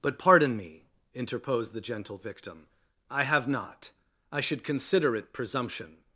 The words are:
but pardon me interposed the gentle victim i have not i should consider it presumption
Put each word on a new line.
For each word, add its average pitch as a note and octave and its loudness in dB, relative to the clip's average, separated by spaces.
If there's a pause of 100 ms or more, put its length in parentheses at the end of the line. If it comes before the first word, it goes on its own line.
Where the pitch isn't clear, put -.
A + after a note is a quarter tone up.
but C#3 -2
pardon D#3 6
me E2+ -14 (280)
interposed A#2 -4
the A2 -8
gentle G#2+ -8
victim F2+ -14 (420)
i C#3 0
have C#3+ 2
not - -6 (400)
i D3 -2
should C#3 -2
consider D3 2
it G#2 -8
presumption G#2+ -6 (180)